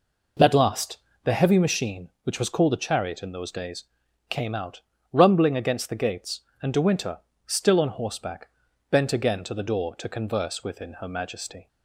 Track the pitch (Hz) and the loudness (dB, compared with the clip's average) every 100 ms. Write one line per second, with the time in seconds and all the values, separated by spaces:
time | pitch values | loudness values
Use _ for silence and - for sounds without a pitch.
0 | _ _ _ - 147 143 117 - - - | _ _ _ 4 6 6 4 0 -10 -12
1 | _ _ - 110 175 190 170 - 113 92 | _ _ -4 2 4 4 4 0 -4 -8
2 | 90 _ - - 120 - 165 120 - 147 | -14 _ -8 -4 -4 2 2 2 -2 -2
3 | 92 87 95 90 90 92 90 85 _ _ | -2 -6 -10 -8 -8 -8 -10 -12 _ _
4 | _ _ _ - 113 110 90 - _ _ | _ _ _ -6 -4 -6 -8 -14 _ _
5 | _ 131 190 180 160 131 120 123 - 117 | _ 6 6 8 4 2 -2 -4 -6 -2
6 | 123 90 - - _ _ 135 143 175 190 | -2 -2 -8 -12 _ _ -2 0 2 0
7 | 95 82 _ _ - - 202 185 147 110 | -4 -10 _ _ -8 0 4 4 2 -4
8 | 110 - 95 87 - _ _ _ _ 160 | -8 -6 -10 -12 -18 _ _ _ _ 2
9 | 139 127 120 98 92 104 104 104 85 - | 2 0 0 -2 -6 -8 -2 -2 -2 -6
10 | - 117 110 110 85 - 101 - 87 82 | -10 -6 -4 -2 -4 -6 -10 -10 -14 -12
11 | 92 92 90 - - 90 _ _ | -10 -8 -8 -10 -14 -14 _ _